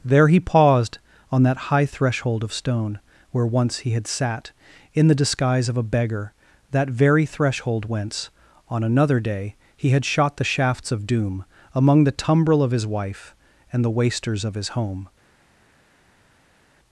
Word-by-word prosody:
There 140 +4 +6
he 180 +3 +7
paused 140 -10 +4 0.3
on 130 -1 +4
that 130 +1 0
high 145 0 +3
threshold 125 -4 -2
of 110 - -7
stone 110 -5 -3 0.3
where 120 -2 0
once 120 0 0
he 125 - -5
had 115 -2 -3
sat 115 -3 -4 0.4
in 155 0 +5
the 155 - +6
disguise 130 -3 +1
of 125 - -3
a 125 - 0
beggar, 110 -2 -3 0.4
that 135 0 0
very 140 +5 +4
threshold 125 -7 -2
whence, 110 0 -6 0.4
on 115 -1 -4
another 130 +3 +3
day, 105 -2 -6 0.2
he 145 - -1
had 135 0 +3
shot 145 +1 +1
the 135 - -2
shafts 125 -1 -1
of 105 -5 -4
doom 100 -5 -3 0.3
among 140 +3 +6
the 140 -1 0
tumbril 155 -1 +3
of 130 -3 0
his 120 -4 -1
wife 100 -2 -8 0.4
and 125 -1 0
the 115 - 0
wasters 115 -2 -2
of 110 -3 -5
his 105 -1 -5
home. 95 -5 -6
125 Hz, 165 wpm, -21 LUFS, 110-140 Hz, 0.4 s, he